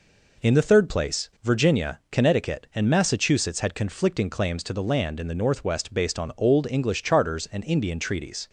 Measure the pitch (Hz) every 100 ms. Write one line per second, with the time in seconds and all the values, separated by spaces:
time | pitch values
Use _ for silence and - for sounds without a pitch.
0 | _ _ _ _ 117 135 - 214 175 92
1 | 71 - - _ 117 117 156 127 76 67
2 | _ - 131 139 - 76 - 113 107 170
3 | 185 120 - 139 - - 101 - 101 -
4 | 190 185 95 - 92 85 - 98 98 143
5 | 82 78 85 85 117 - 92 82 - -
6 | 87 - 82 - 113 143 143 135 120 92
7 | - 160 85 80 - 101 131 165 98 82
8 | - 90 71 - -